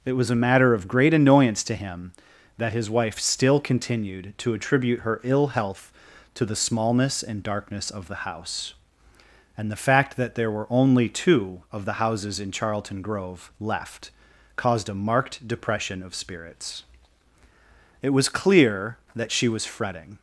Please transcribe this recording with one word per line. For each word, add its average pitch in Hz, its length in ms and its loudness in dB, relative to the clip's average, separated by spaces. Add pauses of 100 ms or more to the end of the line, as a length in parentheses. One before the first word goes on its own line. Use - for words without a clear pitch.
It 131 100 -4
was 123 180 0
a 123 40 2
matter 123 380 6
of 98 140 -2
great 131 260 4
annoyance 139 500 6
to 113 120 -4
him 90 400 -8 (440)
that 117 160 -2
his 113 160 -4
wife 110 300 0
still 135 400 2
continued 104 760 -4
to 120 160 -2
attribute 120 480 0
her 113 220 -2
ill 139 240 2
health 110 420 -6 (460)
to 131 100 0
the 107 100 -4
smallness 120 680 0
and 104 220 -8
darkness 101 480 -6
of 98 160 -12
the 98 160 -12
house; - 520 -10 (840)
and 107 120 -6
the 107 120 -8
fact 135 340 4
that - 200 -4
there 113 140 0
were 107 200 -4
only 123 400 4
two 98 500 2 (140)
of 107 100 -8
the 101 160 -4
houses 104 400 -2
in 101 140 -8
Charlton 104 480 -6
Grove 92 580 -8
left - 520 -8 (440)
caused 117 320 0
a 104 80 -8
marked 113 500 -2
depression 107 560 -6
of 92 140 -16
spirits. - 680 -14 (1200)
It 139 120 0
was 135 160 2
clear 120 680 4 (180)
that 113 160 -6
she 123 160 0
was 110 160 -2
fretting. 92 580 -10